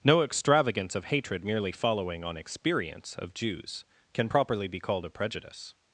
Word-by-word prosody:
No 155 Hz, +4 st, +8 dB
extravagance 125 Hz, -8 st, +4 dB
of 100 Hz, -, -3 dB
hatred 120 Hz, -10 st, -1 dB
merely 105 Hz, -3 st, 0 dB
following 95 Hz, -4 st, -1 dB
on 85 Hz, -1 st, -5 dB
experience 80 Hz, -, -3 dB
of 90 Hz, +2 st, -10 dB
Jews 110 Hz, -6 st, -5 dB, 0.3 s
can 115 Hz, -1 st, +1 dB
properly 115 Hz, -7 st, +2 dB
be 95 Hz, 0 st, -7 dB
called -, -, -2 dB
a -, -, -8 dB
prejudice. -, -, -6 dB
105 Hz, 160 wpm, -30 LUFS, 95-125 Hz, 0.3 s, No